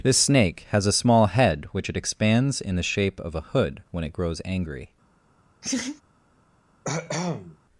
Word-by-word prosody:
This 130 0 +5
snake 125 - +4
has 105 -1 +1
a - - +4
small 115 -1 +6
head 105 - +2
which - - -4
it - - -7
expands 120 +5 +1
in 95 -2 -5
the 90 - -1
shape 95 +2 -1
of 85 -1 -10
a 80 - -5
hood - - -2
when 85 -2 -6
it 75 0 -8
grows 85 -3 -5
angry. 90 -8 -7
95 Hz, 145 wpm, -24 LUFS, 85-115 Hz, -, small